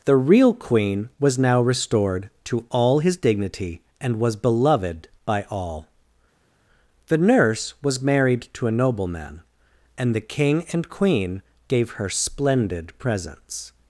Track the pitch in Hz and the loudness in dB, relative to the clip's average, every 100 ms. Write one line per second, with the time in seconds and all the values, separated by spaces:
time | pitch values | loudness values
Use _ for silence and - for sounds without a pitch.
0 | - 135 131 220 262 - - 117 101 98 | 4 2 6 6 6 2 0 0 2 -4
1 | 117 _ 143 127 131 123 120 123 - 110 | -8 _ -2 2 2 4 2 -2 0 0
2 | 98 92 98 _ - 117 117 123 120 147 | 0 -2 -8 _ -6 -6 -4 0 2 4
3 | 175 175 127 104 95 - 92 85 _ _ | 0 0 0 0 -4 -6 -10 -10 _ _
4 | 127 110 117 107 127 117 139 143 92 82 | -6 -2 -2 0 0 2 2 2 -2 -8
5 | - _ - 104 - 101 87 78 - _ | -16 _ -4 -4 -4 -8 -8 -10 -14 _
6 | _ _ _ _ _ _ _ _ _ _ | _ _ _ _ _ _ _ _ _ _
7 | _ 156 190 254 117 113 - - 139 127 | _ 2 4 4 4 0 -8 -4 -4 -2
8 | 135 139 131 123 - - 120 113 131 110 | 0 2 2 0 -4 -6 -2 0 0 0
9 | 92 82 73 78 _ _ _ _ _ - | -6 -6 -12 -18 _ _ _ _ _ -6
10 | 123 110 - - 143 151 - 170 160 - | -2 -2 -6 -2 0 0 -2 -6 -6 -2
11 | 196 131 90 95 _ _ _ 127 113 - | 0 0 -2 -8 _ _ _ -2 -2 -4
12 | 98 - - - 139 131 104 87 82 _ | -6 -4 -6 -4 0 0 0 -4 -12 _
13 | 123 104 85 - _ - - _ | -4 -4 -6 -16 _ -16 -16 _